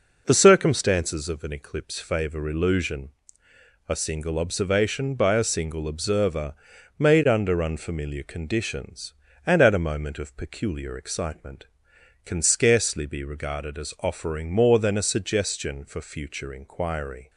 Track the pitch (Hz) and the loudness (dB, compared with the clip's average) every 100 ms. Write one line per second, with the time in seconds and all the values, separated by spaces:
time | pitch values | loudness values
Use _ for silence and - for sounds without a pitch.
0 | _ _ - 131 196 185 165 131 - 90 | _ _ 2 8 10 10 6 2 2 2
1 | 82 80 76 78 78 73 - 78 - - | 0 -6 -6 -8 -8 -10 -10 -10 -10 -14
2 | - 85 78 78 76 78 90 92 82 73 | -4 -4 -2 -4 -6 0 2 2 0 -6
3 | 67 _ - _ _ _ _ _ - 82 | -10 _ -20 _ _ _ _ _ -6 -4
4 | - 78 80 80 85 - 92 98 107 - | -4 -4 -4 -2 -4 -2 0 2 2 -2
5 | 135 127 98 110 110 - 80 78 76 78 | -6 0 2 2 0 -2 -4 -4 -6 -6
6 | 104 104 101 80 73 - _ - - _ | -2 2 0 -2 -8 -12 _ -20 -20 _
7 | 151 160 139 110 98 87 80 78 - 80 | 4 6 6 2 2 0 0 -4 -6 -6
8 | 73 71 - 87 78 113 - 73 - - | -6 -8 -10 -10 -4 -4 -4 -8 -10 -16
9 | - _ _ _ - 175 123 98 80 73 | -18 _ _ _ 0 6 6 6 0 -4
10 | 73 71 73 - - - 110 73 67 64 | -6 -8 -12 -12 -12 -6 -6 -4 -8 -10
11 | - - 85 76 69 67 - _ _ _ | -8 -6 -6 -8 -16 -18 -20 _ _ _
12 | _ _ - 87 - - 120 117 - 76 | _ _ -6 -2 0 4 4 4 2 -6
13 | 71 73 69 73 73 73 73 73 76 - | -8 -8 -10 -8 -6 -6 -8 -10 -12 -4
14 | 92 - 85 78 80 95 120 117 107 101 | -4 -4 -6 -6 -2 4 6 6 4 0
15 | - 117 - 104 95 - 80 69 69 85 | -2 -4 0 -2 -2 -6 -8 -10 -10 -12
16 | - 80 71 - 69 67 69 - 85 80 | -10 -12 -10 -10 -12 -12 -16 -6 -4 -4
17 | 69 64 64 | -6 -12 -18